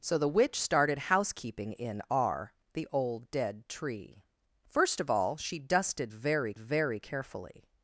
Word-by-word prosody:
So 170 - +2
the 150 -2 +2
Witch 230 - +4
started 145 0 +4
housekeeping 125 - 0
in 110 -4 -7
r - - 0 0.2
the 160 -1 -5
old, 120 -4 -2
dead 105 +3 -4
tree. 110 - -8 0.4
First - - +3
of - - -1
all - - +2
she 170 +2 -4
dusted 180 - +1
very 115 0 0
very 125 +1 0
carefully. 135 +4 -9
135 Hz, 145 wpm, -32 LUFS, 110-155 Hz, 0.4 s, Witch